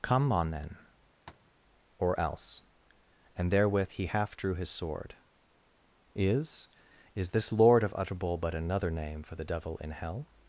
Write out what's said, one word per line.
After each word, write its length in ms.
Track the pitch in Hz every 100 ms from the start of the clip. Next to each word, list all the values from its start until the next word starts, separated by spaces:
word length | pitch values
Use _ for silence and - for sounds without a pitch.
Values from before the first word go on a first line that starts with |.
Come 300 | - 127 143
on 200 | 95 80
then, 260 | 78 76 - - _ _ _ - - _ _ _ _ _ _
or 200 | 90 90
else 440 | 80 - - - _ _ _ _ _ _ _ -
(and 140 | 87
therewith 400 | 98 104 101 95
he 160 | -
half 320 | 92 107 104 -
drew 180 | 98
his 140 | 90 90
sword) 460 | - 82 76 - - _ _ _ _ _ _ _ _ _
is 540 | 104 95 120 160 - - - - - -
is 160 | - 90
this 220 | 110 -
Lord 300 | 110 113 120
of 120 | 104
Utterbol 440 | - 92 92 90 85
but 160 | 82
another 360 | 82 82 95 90
name 320 | 80 78 78
for 120 | 76
the 120 | 80
Devil 320 | 78 85 82 80
in 140 | 78
Hell?" 340 | 76 85 101 151 -